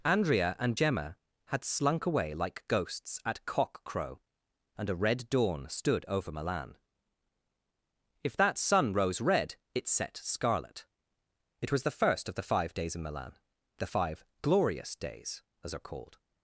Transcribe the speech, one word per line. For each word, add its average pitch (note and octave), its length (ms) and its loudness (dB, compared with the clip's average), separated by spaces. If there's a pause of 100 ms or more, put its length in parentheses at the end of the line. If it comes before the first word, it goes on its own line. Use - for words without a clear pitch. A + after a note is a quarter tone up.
Andrea C#3+ 560 4
and A#2+ 180 0
Gemma G2+ 420 0 (300)
had - 180 -4
slunk D3+ 420 0
away F#2 280 0
like F2 340 -4
ghosts - 560 -2
at - 200 -4
cock - 400 -2
crow, C2+ 360 -6 (560)
and G2+ 120 -4
a F#2+ 60 0
red A2+ 340 0
dawn F2+ 400 2
stood - 380 0
over F#2+ 240 -2
Milan. D2+ 460 -6 (1500)
If - 140 -2
that G3 220 4
sun D#3 340 4
rose F#2+ 280 2
red A#2+ 360 2 (180)
it - 120 -2
set - 300 -4
scarlet. - 680 -2 (760)
It - 120 -2
was C3+ 100 0
the D3 80 0
first - 380 2
of F#2 60 -10
the G2 80 -4
Five F2+ 340 0
Days E2+ 200 -2
in E2+ 80 -6
Milan D2+ 300 -8 (460)
the F#2+ 80 -4
Five E2+ 400 -2 (160)
Glorious C#3+ 540 0
Days, - 480 -10 (220)
as D#2+ 100 -6
are C#2+ 60 -8
called. - 360 -12 (260)